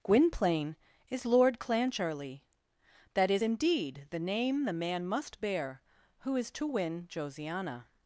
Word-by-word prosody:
Gwynplaine 190 - +4 0.3
is 255 -1 -4
Lord 250 0 +6
Clancharlie. 175 - -1 0.7
That 190 -1 +4
is 195 +3 +3
indeed 225 - +1
the 170 - -4
name 245 - 0
the 195 - -1
man 175 +1 -2
must 230 +10 -4
bear 140 -11 -3 0.4
who 265 +1 -3
is 245 -2 -2
to 300 - -3
win 175 - -3
Josiana. 155 -3 -6
190 Hz, 135 wpm, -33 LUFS, 160-245 Hz, 0.7 s, Lord